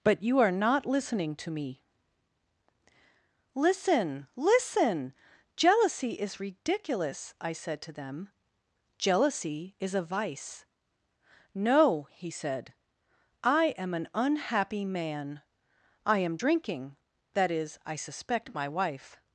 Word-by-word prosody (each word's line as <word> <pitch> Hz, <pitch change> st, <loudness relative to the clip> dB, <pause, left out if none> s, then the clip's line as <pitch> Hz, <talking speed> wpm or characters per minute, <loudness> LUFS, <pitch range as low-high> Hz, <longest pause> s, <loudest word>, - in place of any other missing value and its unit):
But 210 Hz, -2 st, +4 dB
you 250 Hz, +4 st, +4 dB
are 220 Hz, -6 st, +7 dB
not 230 Hz, +9 st, +3 dB
listening 230 Hz, -, -1 dB
to 165 Hz, -, -8 dB
me. 140 Hz, -4 st, -7 dB, 1.7 s
Listen, 275 Hz, -, +2 dB
listen! 280 Hz, -, +3 dB, 0.4 s
'Jealousy 360 Hz, -, +5 dB
is 200 Hz, -1 st, -6 dB
ridiculous,' 200 Hz, -, -4 dB
I 165 Hz, -, -3 dB
said 160 Hz, -2 st, -7 dB
to 160 Hz, -, -11 dB
them; 145 Hz, +6 st, -10 dB, 0.7 s
'jealousy 185 Hz, -, +1 dB
is 190 Hz, 0 st, -4 dB
a 190 Hz, -, +1 dB
vice!'... 190 Hz, -3 st, -6 dB, 0.9 s
'No,' 230 Hz, -, +5 dB
he 170 Hz, -1 st, -10 dB
said; 160 Hz, -5 st, -6 dB, 0.7 s
'I 305 Hz, +4 st, +4 dB
am 185 Hz, -2 st, -4 dB
an 165 Hz, -1 st, -4 dB
unhappy 220 Hz, -6 st, 0 dB
man! 150 Hz, -5 st, -5 dB, 0.6 s
I 215 Hz, -1 st, +4 dB
am 170 Hz, -3 st, -1 dB
drinking... 195 Hz, -, -1 dB, 0.4 s
that 190 Hz, -2 st, +3 dB
is, 160 Hz, -1 st, -4 dB
I 155 Hz, -, -5 dB
suspect 220 Hz, -, -5 dB
my 140 Hz, -1 st, -3 dB
wife.' 155 Hz, -4 st, -4 dB
190 Hz, 115 wpm, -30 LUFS, 155-255 Hz, 1.7 s, are